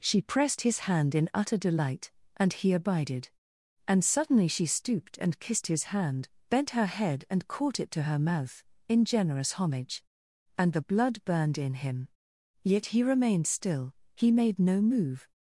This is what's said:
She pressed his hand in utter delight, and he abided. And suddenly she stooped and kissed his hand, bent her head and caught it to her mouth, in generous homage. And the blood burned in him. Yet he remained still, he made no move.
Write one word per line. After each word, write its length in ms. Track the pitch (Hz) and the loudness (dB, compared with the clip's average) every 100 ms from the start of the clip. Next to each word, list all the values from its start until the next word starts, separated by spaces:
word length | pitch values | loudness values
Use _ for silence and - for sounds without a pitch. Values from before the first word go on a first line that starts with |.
She 160 | - 202 | 2 0
pressed 420 | - 262 285 - | 2 0 0 0
his 180 | 247 - | 0 0
hand 340 | - 170 143 | 0 2 2
in 160 | 151 160 | 2 0
utter 260 | - 208 185 | 0 0 0
delight, 540 | 185 165 139 131 - - - | 0 0 -2 -4 -12 -20 -20
and 160 | - 190 | 0 0
he 220 | - 190 | 2 2
abided. 560 | 180 190 175 143 127 - _ _ _ _ _ - | 2 0 -2 -2 -6 -8 _ _ _ _ _ 0
And 160 | 190 | 2
suddenly 440 | - 285 311 254 170 | 2 0 2 4 2
she 180 | - | 0
stooped 520 | 165 - - 214 - - | -2 -2 -2 -4 -4 -4
and 200 | 185 - | -4 -4
kissed 280 | - 226 - | -4 -4 -2
his 160 | 165 | -4
hand, 440 | - 202 165 131 131 _ _ | -2 -2 -2 -4 -8 _ _
bent 220 | 247 285 | -2 0
her 160 | 240 196 | -2 -2
head 360 | 185 202 139 - | -2 -2 -2 -2
and 180 | 190 - | -4 -4
caught 320 | - 285 226 | -4 -4 -4
it 120 | - | -6
to 120 | 160 | -4
her 140 | 151 147 | -2 0
mouth, 460 | 156 170 127 - _ - - | 0 0 -4 -10 _ -20 0
in 160 | 226 | 2
generous 480 | 220 233 175 135 135 | 2 2 0 -2 -4
homage. 500 | - 180 131 127 - _ _ _ _ _ - | -2 -2 -2 -6 -12 _ _ _ _ _ 0
And 160 | 180 | 0
the 80 | 156 | 0
blood 420 | - 202 254 220 | 0 0 0 -2
burned 360 | - 170 156 151 | -2 0 0 -2
in 160 | 139 | -4
him. 320 | 131 135 127 131 _ _ _ _ _ | -4 -6 -6 -10 _ _ _ _ _
Yet 240 | 190 202 - | 0 0 0
he 160 | 226 | 0
remained 420 | 247 262 240 190 | 2 2 2 2
still, 480 | 156 - 196 139 127 - - | 0 -4 -4 -4 -6 -12 -20
he 160 | - 233 | 0 4
made 260 | 233 233 190 | 4 2 2
no 240 | 180 190 | 2 4
move. 460 | 214 254 147 131 - _ | 2 2 -2 -4 -12 _